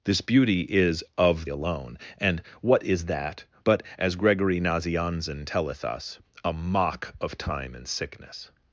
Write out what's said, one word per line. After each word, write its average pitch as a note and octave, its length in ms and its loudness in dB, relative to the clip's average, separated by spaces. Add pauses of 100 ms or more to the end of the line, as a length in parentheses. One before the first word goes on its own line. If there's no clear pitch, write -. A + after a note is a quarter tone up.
This G2 180 2
beauty A2+ 400 4
is E2+ 420 2 (140)
of E2 300 4
alone, C#2+ 520 -6 (200)
and F2+ 220 0 (200)
what A#2+ 220 4
is F2 220 0
that, D2+ 400 -4 (200)
but A2 180 4 (160)
as F2+ 160 0
Gregory F#2+ 460 2
Nazianzen E2 840 -2
telleth C#2+ 400 -4
us, - 360 -8 (240)
a E2+ 80 0
mock F2 680 -2
of D2+ 160 -4
time C2+ 380 -6
and A#1+ 140 -14
sickness? - 640 -10 (220)